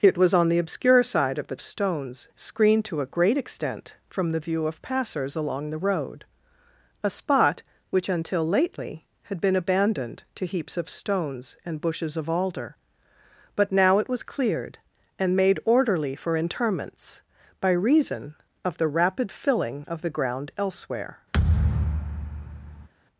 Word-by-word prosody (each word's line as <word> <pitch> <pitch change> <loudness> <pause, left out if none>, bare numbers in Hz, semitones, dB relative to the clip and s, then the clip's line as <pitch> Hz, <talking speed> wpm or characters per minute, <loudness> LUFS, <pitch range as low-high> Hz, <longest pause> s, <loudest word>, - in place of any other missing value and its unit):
It 195 -2 +7
was 180 0 +5
on 170 -2 +5
the 170 - +3
obscure 250 +9 +5
side 245 - +1
of - - -4
the - - -5
stones, 150 - -3
screened 215 0 +3
to 155 -8 -2
a - - -4
great 175 - +3
extent 280 - -5
from 180 -4 -2
the 160 0 -1
view 160 0 -2
of 155 0 -5
passers 240 - -2
along 150 -1 -3
the 155 - -4
road, 195 +4 -2 0.8
a - - +1
spot - - +3 0.3
which 185 0 +1
until 170 -2 0
lately 280 - -1 0.2
had 200 -5 -6
been 190 +1 +3
abandoned 185 - 0
to 185 - -3
heaps 175 -1 -3
of 170 -1 -3
stones 145 -13 -3
and 160 -3 -5
bushes 165 -1 -2
of 160 0 -3
alder, 170 -8 -2 0.8
but 205 -1 +2
now 190 0 +6
it 215 - 0
was 250 -1 -2
cleared 265 -5 -2 0.4
and 185 -1 +2
made 190 +1 +5
orderly 210 - +3
for 165 +3 -2
interments, 185 +6 -3 0.4
by 190 - +3
reason 190 - +2 0.3
of 180 -4 -3
the 160 - +2
rapid 180 - +1
filling 145 - -1
of 170 -1 -6
the 170 - -2
ground 135 -1 -3
elsewhere. 200 -2 -5
180 Hz, 150 wpm, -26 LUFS, 160-200 Hz, 0.8 s, It